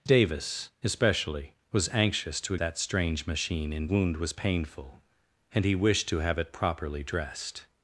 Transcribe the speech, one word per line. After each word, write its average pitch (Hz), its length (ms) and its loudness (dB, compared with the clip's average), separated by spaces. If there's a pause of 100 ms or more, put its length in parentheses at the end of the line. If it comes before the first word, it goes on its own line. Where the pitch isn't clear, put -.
Davis, 101 600 2 (140)
especially, 80 680 0 (180)
was 98 180 2
anxious 104 520 0
to - 140 -4
that 82 240 -2
strange 85 480 -2
machine 78 460 -2
in 78 160 -4
wound 90 300 2
was 82 140 -4
painful 80 720 -4 (520)
and 101 120 2
he 101 100 4
wished 98 340 2
to 82 100 0
have 85 180 0
it 82 140 -4
properly 78 500 -2
dressed. - 640 -8 (180)